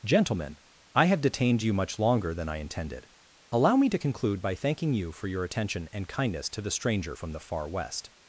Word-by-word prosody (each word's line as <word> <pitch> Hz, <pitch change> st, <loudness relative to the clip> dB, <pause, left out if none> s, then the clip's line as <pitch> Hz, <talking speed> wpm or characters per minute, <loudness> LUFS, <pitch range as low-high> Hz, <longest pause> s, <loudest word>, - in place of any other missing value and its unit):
"Gentlemen, 85 Hz, -, +2 dB, 0.4 s
I 150 Hz, -, +8 dB
have 190 Hz, -2 st, +4 dB
detained 125 Hz, -4 st, +3 dB
you 110 Hz, -1 st, +2 dB
much 95 Hz, +1 st, -1 dB
longer 110 Hz, -7 st, +3 dB
than 85 Hz, -1 st, -5 dB
I 75 Hz, -, -4 dB
intended: 75 Hz, 0 st, -8 dB, 0.4 s
allow 130 Hz, -, +6 dB
me 275 Hz, +1 st, +7 dB
to 190 Hz, -, 0 dB
conclude 125 Hz, -, -1 dB
by 95 Hz, -1 st, -2 dB
thanking 145 Hz, -, -1 dB
you 95 Hz, -8 st, -2 dB
for 100 Hz, -, -9 dB
your 95 Hz, -1 st, -3 dB
attention 90 Hz, -3 st, -3 dB
and 100 Hz, -3 st, -7 dB
kindness 125 Hz, -11 st, -2 dB
to 110 Hz, -, -6 dB
the 105 Hz, -1 st, -5 dB
stranger 100 Hz, -8 st, 0 dB
from 80 Hz, -3 st, -9 dB
the 80 Hz, -, -8 dB
far -, -, -6 dB
West." -, -, -5 dB
105 Hz, 210 wpm, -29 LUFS, 90-135 Hz, 0.4 s, I